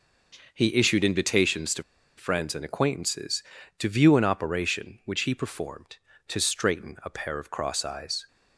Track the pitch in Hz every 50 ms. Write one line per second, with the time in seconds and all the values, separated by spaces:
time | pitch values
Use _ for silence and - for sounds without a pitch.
0 | _ _ _ _ _ _ - - - - _ - 120 - - 123 117 - - 104
1 | 98 98 92 92 90 - - 101 92 - - 80 80 - - - 78 _ _ _
2 | _ _ _ - - - 92 87 82 78 - 76 76 76 - - 135 143 - -
3 | - - - - - - - - - - - - - _ _ _ - 107 101 120
4 | 143 160 151 127 110 98 98 - - 80 85 90 87 - - - - - 98 _
5 | _ - 98 - - 131 127 - 131 - - - 78 69 69 71 - _ - _
6 | _ _ - _ _ - - 104 - - - - - 101 87 - - 78 76 -
7 | - - _ - - - 78 73 71 - - - 76 69 67 - - 73 71 71
8 | 71 - - - - _ _ _ _ _ _